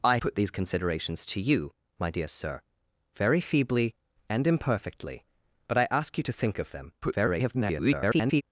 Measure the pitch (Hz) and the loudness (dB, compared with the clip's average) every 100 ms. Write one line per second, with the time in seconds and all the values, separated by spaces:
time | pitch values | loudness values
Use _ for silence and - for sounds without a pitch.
0 | 120 123 - - 101 - 92 90 87 80 | 4 2 0 0 0 0 -2 0 0 -2
1 | - 85 - 101 107 135 71 _ _ _ | -4 -6 -4 -4 0 0 -2 _ _ _
2 | 87 87 76 - 80 65 _ _ _ _ | -4 -2 -4 -4 -4 -8 _ _ _ _
3 | _ - 104 165 - 151 127 123 117 _ | _ -2 2 2 2 0 2 2 0 _
4 | _ _ _ 110 151 170 - 107 - - | _ _ _ 0 2 2 0 -2 -2 -10
5 | 78 - _ _ _ _ - 117 123 139 | -10 -10 _ _ _ _ 0 2 2 0
6 | 156 - 139 - 110 - 76 71 71 _ | 0 -4 -4 -2 -2 -2 -6 -8 -14 _
7 | - - 101 87 123 127 104 76 - 73 | -4 0 2 2 0 0 0 0 0 2
8 | 101 156 123 143 - | 2 2 2 0 0